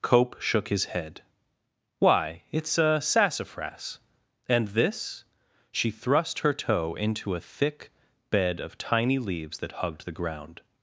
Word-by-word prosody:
Cope 125 0 +4
shook 110 -1 +1
his 100 -2 +2
head. 80 -4 -6 0.8
"Why, 80 +1 +4
it's 155 +1 0
a 155 -1 +5
sassafras. - - 0 0.5
And 120 -4 +3
this?" 110 +3 0 0.5
she 115 - +1
thrust 135 +9 +1
her 150 -1 +3
toe 85 - -1
into 105 -3 -2
a 85 - -5
thick, 150 - -3 0.4
bed 90 -4 +2
of - - -9
tiny 120 +4 +2
leaves 85 -9 -5
that - - -7
hugged 80 -4 -4
the 85 - -8
ground. 80 -1 -7
105 Hz, 140 wpm, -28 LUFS, 85-125 Hz, 0.8 s, a